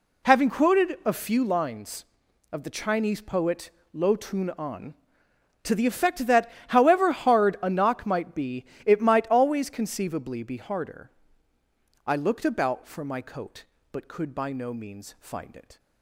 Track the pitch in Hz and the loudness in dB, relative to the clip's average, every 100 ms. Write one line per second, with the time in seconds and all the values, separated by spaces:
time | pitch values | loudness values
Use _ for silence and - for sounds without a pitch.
0 | _ _ - 262 269 - 320 381 359 - | _ _ 4 4 4 2 4 4 2 -2
1 | 226 180 - 233 240 175 151 107 101 - | -4 -4 -2 -2 0 -2 -2 -8 -14 -16
2 | _ _ _ _ _ 156 147 - 214 220 | _ _ _ _ _ -12 -10 -8 -2 0
3 | 214 202 - 185 170 175 - _ _ 156 | 0 -4 -4 -2 0 -2 -8 _ _ -2
4 | 180 214 - 196 185 - 147 98 143 - | 0 0 -2 -4 -4 -6 -8 -8 -14 -18
5 | _ _ _ _ _ _ - 208 240 - | _ _ _ _ _ _ -4 0 0 0
6 | 359 349 240 240 233 - - 247 277 359 | -2 -2 2 2 2 -18 0 4 6 6
7 | 381 262 262 226 208 185 185 185 208 247 | 4 2 4 4 4 0 -2 2 0 0
8 | 208 180 165 - 131 127 - - - 208 | -2 -2 -2 -6 -6 -8 -12 -6 2 4
9 | 226 226 220 233 277 294 277 - 214 - | 6 4 4 4 4 0 -4 -6 -6 -4
10 | 185 156 127 120 117 123 - 196 147 - | -4 -4 -6 -8 -8 -10 -6 -6 -6 -12
11 | - _ _ _ _ _ _ _ _ _ | -20 _ _ _ _ _ _ _ _ _
12 | - 147 151 240 320 226 131 123 - - | -4 0 0 0 -2 0 -2 -2 -8 -10
13 | 143 131 - 143 107 - _ _ _ 135 | -8 -8 -10 -14 -14 -16 _ _ _ -12
14 | _ - 151 135 139 135 123 117 107 101 | _ -10 -8 -6 -6 -6 -8 -8 -10 -14
15 | 104 - - 101 - - _ - _ _ | -18 -20 -12 -12 -12 -20 _ -20 _ _